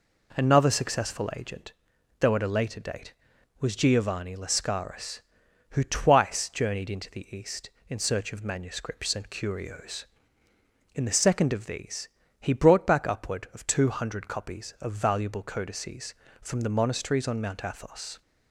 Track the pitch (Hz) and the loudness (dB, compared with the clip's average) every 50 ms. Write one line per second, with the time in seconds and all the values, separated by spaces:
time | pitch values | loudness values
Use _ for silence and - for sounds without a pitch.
0 | _ _ _ _ _ _ - - 131 131 139 143 139 143 - - 123 - - - | _ _ _ _ _ _ -2 0 6 8 8 10 8 8 2 2 -2 -2 -4 -4
1 | 117 - - - 107 - - - - - - - _ - _ _ _ _ _ _ | -4 -6 -4 -6 -6 -6 -6 -8 -10 -12 -14 -14 _ -20 _ _ _ _ _ _
2 | _ _ _ _ - 120 107 107 107 98 98 107 113 110 - 110 - - - - | _ _ _ _ 4 4 4 4 0 0 0 0 0 -2 -6 -10 -10 -10 -12 -12
3 | - - _ _ _ _ _ _ _ _ _ _ - 123 101 - - 135 127 120 | -14 -20 _ _ _ _ _ _ _ _ _ _ -2 -2 0 4 4 6 6 4
4 | 104 104 92 90 90 90 92 95 95 - - - - - 101 92 90 - - - | 2 0 -4 -4 -6 -10 -10 -10 -4 -2 -2 -2 0 -2 -2 -2 -4 -8 -12 -12
5 | - - - - _ _ _ _ _ _ _ _ _ _ - 139 131 - - - | -12 -12 -12 -14 _ _ _ _ _ _ _ _ _ _ -2 -2 -2 0 -4 0
6 | - 156 143 131 101 - - - - - - - 123 107 101 98 95 92 101 95 | 6 8 8 8 6 2 -4 -6 -6 -6 -2 -2 -2 0 0 -2 -4 -6 -6 -8
7 | - - - 98 92 - - 98 104 - - - - - _ _ _ _ 135 110 | -10 -10 -12 -14 -12 -10 -14 -12 -10 -10 -12 -12 -12 -16 _ _ _ _ -8 -4
8 | - - 120 104 98 - - 104 110 104 95 92 90 90 - - - - - _ | -2 0 0 0 -2 -4 -10 -8 -6 -6 -6 -6 -8 -10 -12 -10 -10 -10 -10 _
9 | - - - 104 101 - - - - 104 95 90 90 - - - - - - - | -4 -4 -4 -4 -6 -10 -8 -4 -4 -2 -2 -4 -6 -10 -12 -14 -14 -12 -12 -12
10 | - _ _ _ _ _ _ _ _ _ _ _ _ _ _ _ _ _ _ - | -12 _ _ _ _ _ _ _ _ _ _ _ _ _ _ _ _ _ _ -4
11 | 127 117 - - - 196 180 - 165 131 123 104 113 - 82 - - - - - | -2 0 0 4 4 4 4 4 2 0 0 -2 -4 -8 -10 -10 -10 -12 -12 -12
12 | - - _ _ _ _ _ _ - - 131 - 151 160 175 190 - - 165 143 | -12 -14 _ _ _ _ _ _ -2 -2 0 8 8 8 8 8 6 2 2 2
13 | - - 104 - - - 95 92 - - - - - - - - 139 127 - - | 2 -4 -4 -4 -4 -8 -8 -8 -8 -14 -18 -8 -4 -2 2 4 2 2 2 -2
14 | 120 113 107 101 - - - - - - 92 95 - - - _ - 120 104 104 | -6 -6 -6 -8 -8 -6 -8 -8 -8 -8 -12 -12 -12 -16 -14 _ -10 -8 -6 0
15 | 117 110 101 101 104 101 104 101 95 - - 110 95 92 107 - - - - 131 | 2 2 2 2 -2 -4 -6 -8 -8 -6 -6 -6 -6 -6 -8 -10 -10 -10 -12 -12
16 | - - - _ _ - - - - - - 120 113 107 104 110 113 123 123 - | -14 -14 -16 _ _ -20 -20 -18 -10 -6 -4 -2 -2 0 2 2 2 2 0 -4
17 | - - 139 135 127 127 117 113 110 101 92 - - 98 - - - - - - | -2 0 -2 0 0 -2 -4 -2 -4 -4 -6 -6 -8 -8 -8 -10 -14 -16 -14 -14
18 | - - - - _ _ _ _ _ _ | -14 -14 -14 -16 _ _ _ _ _ _